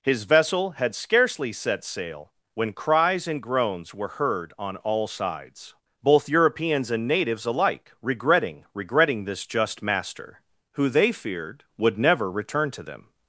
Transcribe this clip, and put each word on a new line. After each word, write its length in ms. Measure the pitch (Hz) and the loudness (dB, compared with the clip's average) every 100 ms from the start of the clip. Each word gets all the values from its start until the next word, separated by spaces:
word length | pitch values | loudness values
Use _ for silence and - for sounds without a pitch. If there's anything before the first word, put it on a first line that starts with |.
His 200 | - 123 | 2 0
vessel 480 | 101 156 156 180 190 | 6 6 6 -2 -4
had 240 | 160 123 | -2 -4
scarcely 580 | - - 226 247 - 127 | -4 0 2 2 0 -6
set 300 | 101 123 98 | -4 -2 -4
sail 480 | - - 85 76 73 _ _ | -6 -8 -8 -10 -16 _ _
when 180 | - 113 | -4 -4
cries 540 | - - 156 170 185 170 | -4 2 4 4 0 -4
and 140 | 151 | -6
groans 520 | 110 127 113 90 82 | -2 0 0 -2 -10
were 140 | 98 101 | -8 -8
heard 440 | - 143 98 82 - | -2 -2 -2 -6 -8
on 180 | 98 95 | -8 -6
all 280 | 107 107 | -2 -2
sides, 720 | 107 - 95 78 65 - - _ _ _ | -4 -4 -4 -6 -12 -20 -20 _ _ _
both 260 | 139 147 - | 4 4 6
Europeans 640 | 156 160 156 165 147 117 | 4 4 2 -2 -2 0
and 180 | 113 120 | -2 0
natives 380 | 175 139 110 | 0 0 -2
alike 460 | 120 127 190 87 _ _ | -2 0 0 -2 _ _
regretting 640 | 123 120 123 175 101 71 _ | -6 -2 2 2 2 -8 _
regretting 520 | 101 90 135 160 113 | -10 0 4 4 2
this 200 | 98 95 | -4 -8
just 380 | - 117 110 - | -4 -2 -2 -2
master, 580 | 104 98 87 - - - _ _ _ | -2 -2 -4 -14 -16 -20 _ _ _
who 180 | - 139 | -2 2
they 220 | 143 220 | 4 2
feared 540 | - 113 87 80 139 _ - | 0 -8 -8 -10 -14 _ 0
would 220 | 113 104 | 0 4
never 320 | 139 165 98 | 2 4 0
return 400 | 98 101 147 151 | -4 -4 -4 -4
to 120 | 113 | -6
them. 280 | 78 62 _ _ | -14 -16 _ _